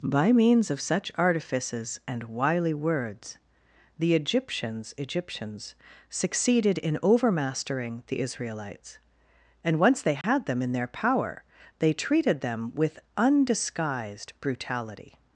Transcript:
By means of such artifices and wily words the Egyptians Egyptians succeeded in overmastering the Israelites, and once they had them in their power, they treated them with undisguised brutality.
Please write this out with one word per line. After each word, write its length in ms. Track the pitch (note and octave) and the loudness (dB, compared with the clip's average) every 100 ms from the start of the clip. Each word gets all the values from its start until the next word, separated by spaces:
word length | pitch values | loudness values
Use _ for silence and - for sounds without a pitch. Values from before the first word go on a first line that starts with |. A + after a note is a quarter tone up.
By 280 | C3+ C#3 F3+ | 2 2 6
means 400 | A#3+ A3+ A#3+ G#3 | 6 8 6 4
of 100 | C#3 | -2
such 300 | - E3+ - | 0 -2 -2
artifices 840 | - F3+ E3 - B2+ - A#2 A2+ - - | 0 2 2 -2 -4 -4 -6 -8 -10 -8
and 160 | B2 | -8
wily 500 | A2+ A2+ C#3 F3 E3+ | -6 -2 0 2 0
words 640 | D3 D#3 D#3 A#2 G2 - - _ _ _ _ _ - | 0 0 -2 -4 -8 -16 -20 _ _ _ _ _ -4
the 160 | E3+ | 2
Egyptians 800 | E3 D3 B3 C4 - A2+ A2 A2 - | 2 2 -2 -2 -6 -6 -6 -10 -10
Egyptians 800 | C#3 F3 F3 - G#2+ G#2 - - - - _ | -6 -6 -6 -10 -10 -10 -14 -20 -20 -20 _
succeeded 720 | - F#3 - - A#3+ G#3 F3 | -4 -4 0 2 4 4 0
in 180 | D#3+ D3+ | -2 0
overmastering 960 | F#3 A#3 A#3+ E3+ C3+ C3 - C3+ A#2+ A#2 - | 4 4 4 2 -2 -6 -6 -4 -4 -8 -6
the 120 | - | -4
Israelites, 800 | C3 - A#2+ G#2+ G2+ - - - _ _ _ _ _ _ | -4 -4 -8 -6 -10 -14 -18 -20 _ _ _ _ _ _
and 160 | E3+ D#3+ | 0 4
once 220 | G3 C4+ | 4 4
they 140 | D#3+ | 0
had 320 | C#3 G#3 C#4 - | -2 0 0 0
them 120 | B2 | -2
in 120 | B2+ | 0
their 160 | B2 B2 | -2 -4
power, 560 | - A#3 B3+ G#2+ - _ _ - _ | -2 0 0 -2 -8 _ _ -20 _
they 160 | D#3+ | 2
treated 480 | D#3 - D#4 C#4 D3 | 2 2 2 2 0
them 300 | B2+ A2+ A2+ | -2 -4 -6
with 260 | - D#3 - _ | -2 -2 -2 _
undisguised 1160 | - B3 C#4+ B3+ A3+ - - D#3 B2+ G#2+ G#2 - _ | 0 4 4 4 0 -2 -4 -4 -4 -8 -12 -16 _
brutality. 720 | C#3 B2 - B2 A2+ G#2 - _ _ | -4 -4 -4 -4 -4 -12 -18 _ _